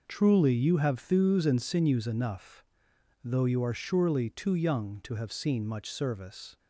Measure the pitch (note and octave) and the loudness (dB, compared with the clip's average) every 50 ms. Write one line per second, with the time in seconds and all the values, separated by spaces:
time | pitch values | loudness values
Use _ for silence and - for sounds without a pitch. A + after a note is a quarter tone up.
0 | _ - - - G#3 G#3 G#3 G3 D#3+ C3+ B2 A#2+ B2+ D#3 F3+ D#3 D3 D3 C3+ B2 | _ -16 -2 2 4 6 6 6 6 4 4 4 4 2 2 2 2 0 -2 -4
1 | - - F#3 F#3+ F#3+ F#3+ G3 F#3+ D#3 D#3 B2+ B2 - - - F3 E3 D3+ C3 A#2 | -4 0 2 2 4 2 2 2 2 2 2 0 0 -2 0 2 2 2 2 0
2 | G#2+ A#2+ A2+ A2 B2 A2+ G2 F2+ - - - - _ _ _ _ _ _ _ _ | -2 -4 -4 -2 -4 -4 -4 -8 -12 -20 -20 -20 _ _ _ _ _ _ _ _
3 | _ _ _ _ - A#2+ B2 C3 B2+ B2+ B2 B2 B2 A#2+ A2+ - - - F#3 F3+ | _ _ _ _ -8 -4 -2 0 0 0 0 0 -2 -2 -4 -6 -6 -2 0 2
4 | F3 E3+ D3+ C3+ A#2+ A2 _ - - G3+ F#3 E3+ D#3+ E3 C#3+ A#2 G#2 G2+ G2+ G2 | 2 2 2 0 -2 -4 _ -6 -2 -2 -2 0 0 0 0 -2 -4 -6 -10 -12
5 | - - A#2+ G#2+ A2+ G#2 - - - D#3 C3+ A#2 G#2+ G#2+ A2+ G#2+ - - - - | -10 -8 -6 -6 -6 -8 -10 -4 -2 -2 -2 -2 -2 -4 -6 -8 -10 -12 -8 -6
6 | D3 C3 A2+ F#2+ F#2+ F#2 - - - - - _ _ | -4 -4 -4 -6 -10 -16 -16 -18 -18 -18 -20 _ _